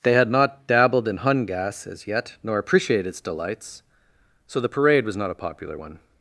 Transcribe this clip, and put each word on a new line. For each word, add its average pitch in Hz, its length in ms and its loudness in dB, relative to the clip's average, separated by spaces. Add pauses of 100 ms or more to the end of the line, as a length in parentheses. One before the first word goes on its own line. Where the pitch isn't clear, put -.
They 123 100 4
had 123 160 4
not 135 380 0
dabbled 120 400 4
in 98 100 -4
Hun 131 280 2
gas 92 400 -6
as - 220 -14
yet, 107 360 -4
nor 110 140 -2
appreciated 101 500 2
its 90 140 -10
delights, 87 640 -8 (640)
so - 120 -4
the 120 100 -2
parade 143 380 4
was 101 120 -6
not 101 140 -4
a 87 40 -6
popular 80 420 -10
one. 78 240 -14 (220)